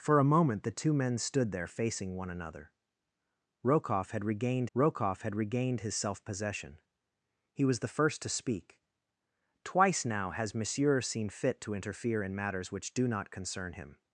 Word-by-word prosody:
For 150 0 +6
a 140 - +8
moment 145 - +5
the 115 - -2
two 155 +6 +1
men 125 -4 +1
stood 125 -1 +1
there 90 -3 -4
facing 105 -4 -3
one 95 -1 -6
another. 85 -3 -11 0.9
Rokoff 120 -8 +3
had 110 -3 -4
regained 120 +2 0
rokoff 120 -8 +2
had 110 -2 -5
regained 125 +3 -1
his 105 -3 -4
self 100 -2 -2
possession. 105 -1 -5 0.7
He 140 - +1
was 130 -4 +3
the - - -4
first 150 0 +2
to - - -5
speak. - - -3 0.9
"Twice 185 -6 +5
now 100 -5 -1
has 110 +1 -4
monsieur 130 +5 +2
seen 110 -1 -2
fit 125 +6 -1
to 105 - -6
interfere 105 +3 -2
in 95 0 -5
matters 100 -2 -4
which 100 - -6
do 125 -1 +2
not 100 -3 -3
concern 90 -1 -6
him. - - -15
110 Hz, 175 wpm, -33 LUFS, 100-130 Hz, 0.9 s, a